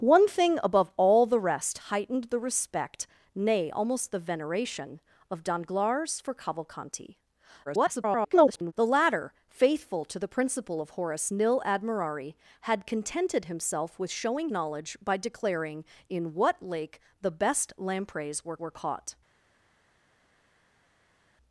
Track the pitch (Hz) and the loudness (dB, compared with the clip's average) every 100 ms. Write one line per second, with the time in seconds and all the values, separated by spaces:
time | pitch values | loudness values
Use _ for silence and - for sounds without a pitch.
0 | 226 339 415 - 349 320 196 190 175 - | 8 8 8 4 2 4 4 4 2 4
1 | 190 220 240 233 185 139 - - - 208 | 6 6 6 2 2 0 -2 -6 -4 -4
2 | 202 254 233 240 247 - - 170 135 - | -2 -4 -2 -4 -2 -4 -2 -4 -6 -8
3 | - _ _ 190 208 214 156 - 220 247 | -14 _ _ -2 0 2 0 -2 -2 -2
4 | - 196 170 165 151 180 240 - 123 143 | -4 -6 -4 -6 -4 -4 -4 -8 -12 -14
5 | _ _ _ 175 165 170 165 190 208 262 | _ _ _ -6 -4 -4 -2 0 0 0
6 | 320 - - 254 - 160 156 - - - | -4 -6 -8 -8 -6 -8 -10 -12 -12 -12
7 | - - _ _ _ - 143 156 277 254 | -14 -20 _ _ _ -14 -4 0 2 0
8 | 220 240 208 359 294 - 170 190 233 277 | 0 0 4 6 6 4 -6 0 2 4
9 | 330 190 143 _ _ - 262 302 - 175 | 4 2 -4 _ _ 2 4 4 -2 -6
10 | 147 185 196 - 254 - 214 165 151 - | -6 -6 -4 -2 -2 -4 -6 -6 -6 -4
11 | 170 156 - 196 220 254 - 196 220 220 | -4 -4 -4 2 2 2 0 -2 -2 -2
12 | 160 151 139 - _ _ - 220 - 226 | -2 -4 -8 -14 _ _ -2 -2 -2 -4
13 | 214 330 370 - 170 165 - 160 165 - | -2 -2 0 -2 -4 -6 -4 -4 -4 -6
14 | 185 - 226 269 330 196 156 151 156 - | -6 -4 -4 -2 -2 -2 -4 -6 -10 -10
15 | - 196 226 - 214 170 156 151 - - | -4 -2 -4 -4 -2 -2 -4 -8 -14 -20
16 | _ 180 165 156 269 359 185 165 156 - | _ -6 -4 0 0 0 -6 -8 -8 -14
17 | _ _ 190 160 214 285 - - 190 190 | _ _ -6 0 0 0 -4 -6 -4 -4
18 | 196 160 147 147 170 160 160 - 160 131 | -6 -8 -6 -8 -8 -8 -10 -6 -6 -6
19 | - - _ _ _ _ _ _ _ _ | -10 -18 _ _ _ _ _ _ _ _
20 | _ _ _ _ _ _ _ _ _ _ | _ _ _ _ _ _ _ _ _ _
21 | _ _ _ _ _ | _ _ _ _ _